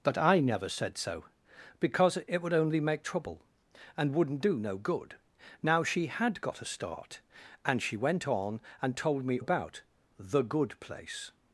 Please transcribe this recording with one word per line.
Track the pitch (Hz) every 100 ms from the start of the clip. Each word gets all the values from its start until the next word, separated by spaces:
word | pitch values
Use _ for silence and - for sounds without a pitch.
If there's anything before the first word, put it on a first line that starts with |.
But | - -
I | 156 185
never | 131 104 92
said | - 98 -
so, | - 82 - _ _ - - -
because | 170 - 185 175 -
it | 175
would | 170
only | 170 160 160
make | 151 151
trouble, | - 175 101 82 _ _ _ - - -
and | 147
wouldn't | 143 151 143
do | 202 139
no | 107 98
good. | 107 151 - - _ _ - -
Now | 156 165
she | 160 180 165
had | - 240 180
got | - -
a |
start, | - - 90 82 - - _ - - -
and | - 123
she | - 107
went | 135 180 143
on | 110 101 110 - -
and | 131 127
told | 160 139
me | 127 127
about | 123 175 82 - _ _ _ -
the | 95 139
good | 117 156 127 -
place. | - - - - - _ _